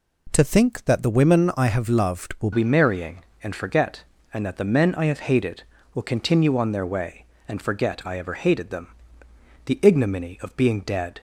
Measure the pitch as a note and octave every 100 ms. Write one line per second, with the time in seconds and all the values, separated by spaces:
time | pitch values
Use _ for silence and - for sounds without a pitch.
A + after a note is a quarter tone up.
0 | _ _ - - C#3+ G3 A#3+ - - A#2+
1 | B2 A2 D3+ E3+ F3 - B2+ A2+ A2 A#2
2 | F#2+ F2+ - - A2 A2+ A2+ D3 C#3 F#2
3 | E2 F2+ _ _ A2 - G2 D#3 C3+ -
4 | - _ _ A2 G2 - G2 B2 F3 D#3+
5 | D#3 C#3+ - B2+ F#2 - - _ _ C3
6 | - A#2+ - E3 D#3 B2+ A2+ G2+ F2+ F#2+
7 | E2+ - - _ - G#2 - G#2 A#2+ -
8 | F#2 F#2 F2 F2 F3+ D#3+ E2+ F2+ F2 -
9 | - - - - - - - C3+ G3+ D#3
10 | A2 F#2+ F2 G2 G2 - B2+ G#2+ F#2 G2
11 | F2 -